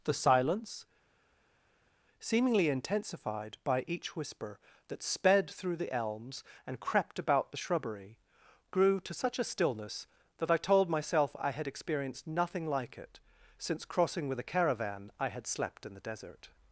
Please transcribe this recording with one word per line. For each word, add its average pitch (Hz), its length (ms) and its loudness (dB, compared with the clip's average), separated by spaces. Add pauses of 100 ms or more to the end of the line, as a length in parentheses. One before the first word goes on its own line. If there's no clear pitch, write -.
The - 120 0
silence, 143 720 2 (1300)
seemingly 226 480 4
intensified 131 960 -2
by 131 240 2
each - 260 -6
whisper 107 460 -8 (280)
that - 140 -8
sped 190 480 4
through 175 280 -4
the 170 140 -4
elms 117 520 -4 (220)
and 131 140 -6
crept - 380 0
about 143 320 2
the - 80 -10
shrubbery, 110 600 -4 (540)
grew 190 300 4
to - 120 -8
such - 240 -2
a 254 80 0
stillness 107 600 -2 (340)
that 165 100 -2
I 165 80 6
told 190 320 4
myself 151 500 2
I 143 120 -2
had 147 160 -4
experienced 139 600 -6
nothing 165 380 -2
like 135 320 -2
it - 220 -16 (380)
since - 280 -4
crossing 160 420 0
with 131 100 -2
a 123 60 -6
caravan 107 760 0
I 135 120 -2
had 110 160 -10
slept - 400 -6
in 101 80 -10
the 95 60 -12
desert. - 500 -12 (220)